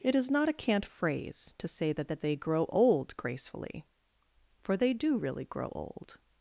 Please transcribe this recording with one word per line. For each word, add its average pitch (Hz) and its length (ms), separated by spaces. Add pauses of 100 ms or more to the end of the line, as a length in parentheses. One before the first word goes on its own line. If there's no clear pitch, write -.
It 254 120
is 262 160
not 294 180
a 311 40
cant 208 320
phrase - 720
to - 80
say 156 260
that 151 160
that 156 160
they 151 160
grow 160 340
old 190 460
gracefully; - 720 (760)
for 196 160
they 247 180
do 277 240
really 131 280
grow - 280
old. - 440 (220)